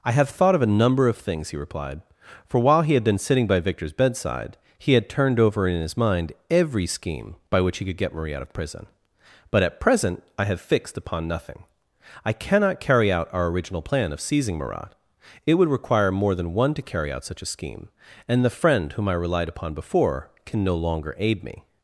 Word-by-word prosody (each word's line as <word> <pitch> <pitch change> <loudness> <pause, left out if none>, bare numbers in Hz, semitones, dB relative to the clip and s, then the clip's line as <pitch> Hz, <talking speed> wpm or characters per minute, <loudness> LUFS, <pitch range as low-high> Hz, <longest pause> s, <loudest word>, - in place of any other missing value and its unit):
"I 120 - 0
have 140 +2 +4
thought 185 +3 +5
of - - +1
a 105 -3 +3
number 125 +3 +5
of 115 - +1
things," 75 -1 -6
he 75 - -8
replied, 70 0 -9 0.5
for 125 - +1
while 150 +6 +6
he 155 -2 +3
had 125 - +3
been 110 -3 +2
sitting 130 +1 +2
by 95 -3 +3
Victor's 80 -2 -4
bedside 120 - -1 0.2
he 140 - +3
had 115 -5 +5
turned 135 -4 +1
over 105 -4 +4
in 90 -2 -1
his 80 -1 -6
mind 90 -9 0 0.2
every 155 - +2
scheme - - -6 0.2
by 95 - +4
which 90 -1 0
he 100 - -6
could 95 -3 -6
get - - -3
Marie 80 -2 -6
out 70 - -7
of 70 - -13
prison, - - -9 0.6
"but - - +4
at - - 0
present 90 0 +2
I 100 - 0
have 95 -4 -3
fixed - - -1
upon 80 -1 -6
nothing. 85 -1 -8 0.6
I 110 - 0
cannot 195 - +2
carry 120 -8 +4
out 85 -2 -1
our 90 -1 0
original 85 -1 -4
plan 75 - -1
of - - -9
seizing 135 - -1
Marat. 70 - -9 0.5
It 160 +2 +6
would 180 -1 +5
require 110 -8 +2
more 100 0 +1
than 85 -2 -5
one 130 +7 +2
to 145 - -9
carry 75 -4 -3
out 60 - -8
such - - -10
a - - -4
scheme, - - -11 0.4
and 120 +1 +2
the 125 -4 +1
friend 75 - +3
whom 105 - -3
I 90 -3 0
relied 85 -1 -2
upon 80 -2 -9
before 80 - -1 0.2
can 105 -3 -2
no 90 -2 +1
longer 80 -2 -4
aid 110 +2 -1
me." - - -14
100 Hz, 220 wpm, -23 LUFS, 85-125 Hz, 0.6 s, while